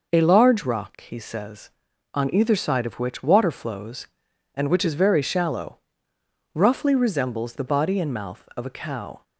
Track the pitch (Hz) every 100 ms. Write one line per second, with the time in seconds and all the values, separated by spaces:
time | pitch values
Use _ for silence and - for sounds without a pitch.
0 | _ 165 160 196 254 226 131 113 101 -
1 | - 120 - 110 104 104 - _ _ _
2 | _ 143 135 196 220 208 - 127 113 -
3 | 127 - 131 202 196 - 113 101 107 123
4 | - _ _ _ _ - 143 180 180 147
5 | 196 170 135 180 170 113 85 - _ _
6 | _ _ _ _ _ 147 208 262 285 269
7 | 247 151 127 113 117 - 127 143 160 196
8 | 156 113 101 85 _ - 123 - 156 131
9 | 95 67 _